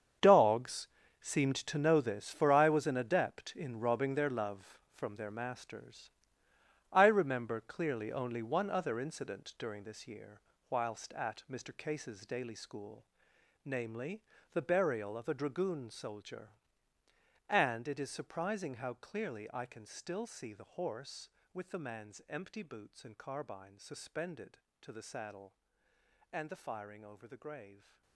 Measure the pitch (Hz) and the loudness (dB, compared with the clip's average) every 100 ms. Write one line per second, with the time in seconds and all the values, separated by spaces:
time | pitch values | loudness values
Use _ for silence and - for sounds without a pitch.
0 | _ _ 196 190 110 113 127 - - _ | _ _ 12 12 12 6 0 -10 -10 _
1 | _ _ - - 135 135 - 151 151 160 | _ _ -2 2 2 2 -2 2 6 6
2 | 120 101 - - 151 143 156 151 143 127 | 4 -4 -8 2 8 8 8 6 2 -2
3 | 117 180 120 - - - 147 113 120 117 | 2 2 2 -4 -14 -8 -8 -2 2 2
4 | 135 135 147 120 104 98 - - _ - | 2 0 0 0 -4 -6 -16 -20 _ -8
5 | 120 104 107 110 123 123 - 104 - - | -8 -6 -8 -6 -8 -8 -12 -14 -14 -20
6 | - _ _ _ _ _ _ _ _ 190 | -20 _ _ _ _ _ _ _ _ 8
7 | 208 208 143 127 117 113 - - 160 120 | 8 8 2 0 -2 -4 -6 -4 -2 0
8 | 107 139 123 117 113 160 196 185 156 113 | -2 -4 -4 -4 -2 -2 0 -2 0 -2
9 | 143 - 131 98 - - 120 104 101 107 | -4 -8 -10 -10 -12 -10 -8 -8 -12 -14
10 | - 107 104 104 _ _ _ 127 117 110 | -14 -14 -16 -20 _ _ _ -2 -2 -4
11 | - - 120 - - 127 - - 156 147 | -12 -4 -4 -6 -10 -10 -10 -8 -6 -4
12 | - 101 107 123 120 107 - 110 101 110 | -6 -12 -6 -6 -6 -10 -12 -12 -12 -16
13 | _ _ _ _ _ _ 139 131 117 113 | _ _ _ _ _ _ -6 -4 -4 -6
14 | 139 214 _ - _ 170 143 175 180 113 | -8 -10 _ -20 _ -4 2 4 4 2
15 | 104 110 117 139 147 127 190 156 117 - | -4 -6 -4 -2 -2 0 -2 -2 -8 -10
16 | 120 104 - 113 110 _ _ _ _ _ | -10 -10 -12 -14 -14 _ _ _ _ _
17 | _ _ _ _ - 208 139 113 127 139 | _ _ _ _ 2 4 4 2 -4 -6
18 | 139 - 135 - 180 214 165 117 131 120 | -6 -8 -8 -4 -4 -4 -6 -6 -8 -8
19 | - 202 208 110 107 127 123 117 104 - | -10 -6 -6 -8 -8 -8 -10 -12 -16 -14
20 | - 180 - - 117 104 - - 175 110 | -8 -8 -8 -10 -12 -12 -14 -6 -6 -6
21 | 139 - - _ _ 180 180 185 135 113 | -12 -16 -16 _ _ -14 -10 -8 -8 -10
22 | 104 - - 147 185 220 165 113 104 - | -12 -18 -10 -10 -8 -12 -12 -12 -14 -18
23 | 120 107 - 139 139 98 98 101 - 143 | -18 -14 -10 -8 -8 -12 -14 -20 -16 -16
24 | - 156 175 139 90 _ _ _ - 110 | -10 -6 -6 -8 -14 _ _ _ -14 -14
25 | - 131 107 101 98 _ _ _ _ _ | -10 -8 -8 -10 -16 _ _ _ _ _
26 | _ _ _ 170 156 185 - 110 104 104 | _ _ _ -10 -8 -10 -8 -8 -10 -14
27 | 104 104 117 123 151 147 101 101 _ _ | -18 -18 -18 -14 -12 -12 -16 -20 _ _
28 | _ | _